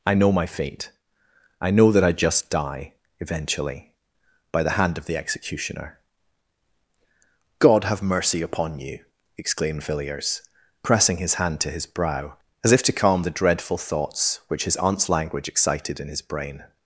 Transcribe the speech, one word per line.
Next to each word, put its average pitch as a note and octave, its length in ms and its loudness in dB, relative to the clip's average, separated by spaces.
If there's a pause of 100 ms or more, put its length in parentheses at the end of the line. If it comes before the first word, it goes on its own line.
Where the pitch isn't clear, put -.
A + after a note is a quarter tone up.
I G2+ 120 2
know G2+ 160 6
my F2 160 0
fate, - 440 -8 (680)
I F2+ 100 -2
know A2 220 8
that G2+ 120 6
I F2 80 4
just E2 380 0
die C#2+ 440 -4 (260)
eventually D2+ 720 -6 (600)
by E2 120 0
the - 120 -2
hand F2+ 220 2
of - 80 -14
the E2 100 -6
executioner," - 840 -10 (1600)
"God A2 240 8
have G2 180 -4
mercy F#2 400 0
upon D#2+ 380 -6
you!" C2+ 220 -12 (360)
exclaimed D#2 460 -4
Villiers, C#2+ 580 -6 (400)
pressing G#2 360 4
his F2+ 180 -2
hand E2 240 -2
to D2 120 -4
his D#2+ 140 -8
brow D2 500 -4 (280)
as A2+ 80 4
if B2+ 100 6
to A2+ 100 2
calm F#2+ 300 4
the E2+ 160 -4
dreadful F2 400 2
thoughts - 720 -4
which - 180 -4
his F2+ 120 0
aunt's F#2+ 300 0
language D#2+ 400 -2
excited - 520 -2
in C#2+ 80 -10
his - 160 -10
brain. C#2+ 400 -10 (220)